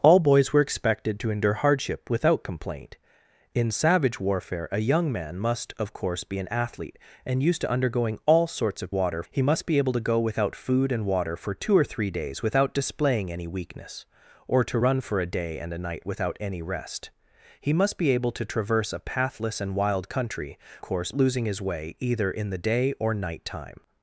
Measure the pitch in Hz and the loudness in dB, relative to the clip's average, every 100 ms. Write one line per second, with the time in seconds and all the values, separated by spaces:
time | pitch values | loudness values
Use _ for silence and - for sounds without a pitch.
0 | 147 185 151 139 135 147 143 - 113 107 | 10 8 8 6 6 2 2 0 0 0
1 | 110 104 113 104 104 104 117 - - 78 | -2 -2 -2 2 2 4 2 2 0 -6
2 | - 117 160 170 - 87 - 73 58 - | -2 2 2 2 -2 -8 -6 -8 -12 -20
3 | _ _ _ _ _ 120 117 - 156 180 | _ _ _ _ _ 0 0 2 4 4
4 | 135 - 98 95 - 87 82 101 110 156 | 2 0 0 0 -2 -6 -2 0 2 2
5 | 165 104 78 90 113 120 - - 104 - | 2 -2 -4 -2 -2 -2 -6 -6 -6 -2
6 | 95 90 - 98 95 120 120 - 82 _ | -4 -4 -4 -6 -4 -4 -4 -6 -12 _
7 | - - - 127 147 170 - 127 127 123 | -20 -12 -4 0 2 0 0 0 2 2
8 | 117 110 - 165 165 - 110 - 92 95 | 0 0 4 4 4 0 -2 -2 -4 0
9 | 90 82 - - 131 160 - 147 135 120 | 0 -2 -4 0 2 0 0 0 2 0
10 | 113 117 113 107 104 - - 131 135 117 | 0 0 0 0 -2 -2 0 2 2 0
11 | 101 95 85 85 - 98 - 196 143 - | 0 0 0 -4 -6 -4 4 4 4 0
12 | 101 82 73 67 110 135 135 139 - - | -2 -2 -4 -2 0 2 0 -2 -6 -2
13 | 147 117 92 87 85 92 85 - - - | 0 0 -2 -6 -4 -6 -6 -12 -14 -16
14 | - _ _ - - 127 120 120 123 135 | -18 _ _ -20 0 0 2 2 2 2
15 | - 101 90 92 85 78 85 85 87 85 | 0 -2 0 -2 -4 -6 -6 -6 -6 -6
16 | 95 98 90 - 104 90 82 87 - - | -6 -2 -4 -2 -6 -6 -6 -6 -8 -14
17 | - _ _ _ - - 143 160 202 - | -14 _ _ _ -20 -6 0 2 2 2
18 | 160 123 120 - 113 117 104 113 104 85 | 2 2 0 -4 -4 -4 0 0 0 -6
19 | - - 131 - 113 - 98 95 101 98 | -6 -4 -4 -2 -6 -4 -4 0 0 0
20 | 92 135 117 - 73 - - - - 92 | -2 -6 -4 -6 -10 -12 -20 -20 -6 -4
21 | 87 139 131 123 113 95 95 82 80 - | -2 2 2 2 -2 -2 -4 -4 -8 -6
22 | 123 113 98 - 107 92 107 120 131 - | -2 0 0 -2 -4 -2 0 0 0 0
23 | 110 107 90 82 - 82 - - _ _ | -2 0 -4 -6 -10 -10 -10 -16 _ _